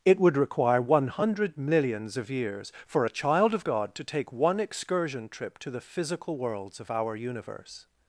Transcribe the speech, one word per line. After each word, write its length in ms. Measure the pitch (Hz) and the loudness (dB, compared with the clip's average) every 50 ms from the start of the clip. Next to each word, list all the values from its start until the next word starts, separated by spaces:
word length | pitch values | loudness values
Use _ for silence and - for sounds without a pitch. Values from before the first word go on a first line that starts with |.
| _ | _
It 160 | 190 190 - | 6 6 8
would 160 | 185 175 143 | 6 4 6
require 460 | 139 139 - - - 127 120 123 123 | 4 0 2 2 2 4 4 4 4
one 280 | 120 120 156 147 135 | 6 6 4 4 4
hundred 500 | 123 - - 208 220 214 202 208 196 - | 2 -2 0 0 0 0 0 -2 -4 -4
millions 600 | 147 135 143 165 160 139 127 110 104 110 107 98 | -6 -2 2 2 2 2 2 -2 -4 -6 -6 -6
of 140 | 131 110 104 | -8 -6 -4
years 400 | 135 131 120 104 98 101 101 - - - - | -4 -4 -4 -4 -6 -8 -12 -14 -16 -18 -20
for 180 | _ - 156 120 | _ 0 0 0
a 60 | 113 | 2
child 460 | - - - 143 151 180 208 226 220 | -2 -2 0 2 4 4 4 4 2
of 100 | 190 | -2
God 320 | - 165 123 110 104 101 _ | -2 -2 -2 -2 -2 -4 _
to 80 | - 139 | -12 -12
take 300 | - - 151 131 - | -6 -4 -6 -6 -6
one 260 | 127 113 147 170 185 208 | -2 0 2 2 2 0
excursion 680 | 214 202 - - - - 185 180 170 151 135 123 110 107 | -4 -6 -6 -12 -4 -2 -2 -2 -2 -2 -6 -8 -10 -12
trip 280 | - - 123 95 _ - | -10 -10 -10 -10 _ -10
to 120 | - 143 | -10 -8
the 100 | 123 120 | -8 -8
physical 560 | - - - 180 170 147 175 170 - - 160 | -10 -8 -6 -6 -4 -4 -6 -6 -6 -8 -6
worlds 440 | 135 127 120 110 101 98 98 - - | -4 -4 -4 -4 -4 -8 -10 -14 -16
of 100 | 113 - | -10 -4
our 240 | 120 113 113 113 107 | -2 -2 -2 -2 -4
universe. 720 | 110 117 123 123 113 101 - 104 - - - - - - _ _ _ _ | -4 -6 -6 -6 -8 -10 -10 -12 -14 -14 -18 -20 -20 -20 _ _ _ _